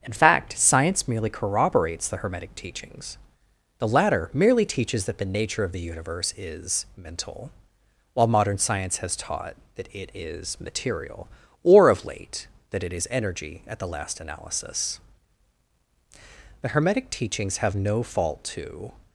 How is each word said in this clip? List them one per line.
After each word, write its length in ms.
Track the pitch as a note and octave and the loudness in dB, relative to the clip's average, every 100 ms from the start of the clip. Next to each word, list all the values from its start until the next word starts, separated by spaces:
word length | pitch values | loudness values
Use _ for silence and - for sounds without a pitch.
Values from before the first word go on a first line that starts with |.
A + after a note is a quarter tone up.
In 100 | - | -12
fact, 440 | - D#3+ D#3 - - | 6 6 6 0 2
science 500 | - C3 D#3 F#3+ - | 4 6 4 0 -2
merely 220 | A2+ G#2+ | -2 -2
corroborates 760 | - G#2 G2+ E3 A2 E2 E2 - | -4 -2 2 4 4 2 -4 -6
the 100 | F#2+ | -6
Hermetic 380 | G#2 F2+ E2+ | -6 -8 -10
Teachings. 640 | - F#2 - - - - - - _ _ _ _ _ | -12 -12 -12 -14 -14 -14 -16 -20 _ _ _ _ _
The 80 | A2 | 2
latter 420 | B2+ G#3 A2 E2 | 4 4 2 0
merely 320 | C3+ G#3 B3 | 4 4 4
teaches 400 | G3+ - A2+ A2+ | 2 -2 -2 -2
that 140 | G#2 - | -4 -4
the 60 | |
nature 380 | F#2+ G2+ A2 - | -4 -2 -2 -2
of 100 | F#2+ | -4
the 80 | F2+ | -4
Universe 540 | E2+ E2 E2 F2 F2 - | -8 -8 -8 -6 -6 -6
is 480 | F2+ D#2+ E2+ - - - | -10 -10 -4 -4 -6 -16
"Mental," 540 | E2 E2 - - B2+ - _ _ _ _ _ | -12 -10 -10 -10 -16 -18 _ _ _ _ _
while 140 | - A#2 | 2 6
modern 300 | A2 G#2 G2 | 6 4 2
science 400 | - G2+ F#2 - | 0 0 -2 -6
has 180 | F2+ - | -6 -6
taught 400 | - D#2 F2 D#2+ _ | -6 -8 -8 -14 _
that 140 | - - | -14 -12
it 180 | G2+ F#2 | -12 -12
is 420 | - E2 E2 E2 - | -10 -10 -8 -10 -10
"Material"; 680 | - - - D#2+ - - - - _ _ | -10 -6 -4 -4 -6 -12 -16 -20 _ _
or 240 | F3 G3+ D#3+ | 8 10 10
(of 160 | F#2+ | 6
late) 420 | - - - - - _ _ | 0 -12 -12 -14 -14 _ _
that 140 | G2 | -6
it 80 | F2+ | -4
is 160 | F2 - | -6 -4
"Energy" 540 | B2 G#2 F2 D2+ E2+ - | -2 -2 -6 -10 -14 -14
at 140 | - | -8
the 80 | F2+ | -6
last 320 | D#2 D#2 - | -6 -8 -10
analysis. 800 | D#2+ D#2 - - - - - - - _ _ _ _ _ _ _ _ _ _ - - - - - | -10 -12 -8 -8 -6 -6 -6 -8 -16 _ _ _ _ _ _ _ _ _ _ -20 -20 -20 -20 -8
The 60 | A#2+ | -2
Hermetic 420 | D#3 E3 A#3 - | 2 2 0 -4
Teachings 460 | - A2 - G2 - | -6 -4 -2 -4 0
have 200 | G#2+ | 0
no 280 | G2 G2 G#2+ | 0 0 0
fault 420 | A#2+ - E2 C#2+ - - | -2 -2 -2 -4 -10 -10
to 400 | D#2+ D#2 A2+ - _ | -12 -12 -14 -16 _